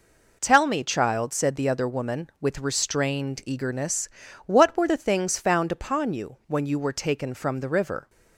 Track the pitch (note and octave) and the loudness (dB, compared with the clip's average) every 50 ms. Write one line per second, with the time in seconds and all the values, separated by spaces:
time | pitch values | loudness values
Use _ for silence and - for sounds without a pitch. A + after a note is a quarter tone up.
0 | _ _ _ _ _ _ _ _ - - B3+ C#4 D#4 D4 A3 D3 C3 - - D3+ | _ _ _ _ _ _ _ _ 4 6 6 6 6 4 0 -2 -2 -2 2 2
1 | B2 A#2 A2+ A2+ A#2 B2 - - - C#3 C#3 C#3 C3+ C3+ C3 B2+ B2+ B2 B2 C3 | 2 4 4 0 -2 -2 -2 0 0 0 0 2 0 0 0 0 -2 -2 -2 -4
2 | B2 A#2+ A#2+ D3 E3 - _ _ - C#3 C3+ C#3 C3+ C#3 - - - - - C#3+ | -4 -2 -4 -4 -6 -10 _ _ -4 -2 -2 -2 -6 -4 -2 -2 -4 -2 0 0
3 | C#3 C#3 C#3 C#3 C#3 C3+ C3+ - - - C3+ B2+ C3+ B2+ B2 C3 C#3 - - - | 0 0 0 -2 -4 -6 -6 -8 -8 -8 -6 -4 -4 -4 -4 -4 -4 -4 -4 -6
4 | - - - - - - - - - - F#3 B3 D#4+ E4 - - E4+ D#4+ D#4+ - | -6 -8 -14 -20 -20 -20 -20 -18 -6 2 6 6 6 6 4 -2 0 0 0 -2
5 | - A#3 G3 F#3 F#3 F3+ - - - F#3+ F3+ E3+ E3 E3 E3+ - - - - D4+ | 0 0 0 0 0 -2 -4 -2 0 2 2 2 2 -2 -4 -6 -6 -4 -4 -2
6 | D4+ A#3+ E3 A2+ G#2 - B2+ _ _ - D3+ D3 C#3+ C#3+ C#3+ D3 C#3+ C#3 C3+ - | -2 -2 -4 -4 -6 -8 -12 _ _ -4 -2 -2 0 -2 -2 -2 -2 -4 -4 -2
7 | - D#3+ C#3+ - D3 C3 B2+ - - C#3+ C3 C3 C3+ C3 D3+ F#3+ G3 - F2 A1+ | -2 -2 -2 -2 -4 -8 -8 -4 -4 -4 -4 -4 -4 -2 0 -2 0 -2 -6 -8
8 | - _ _ _ _ _ _ | -8 _ _ _ _ _ _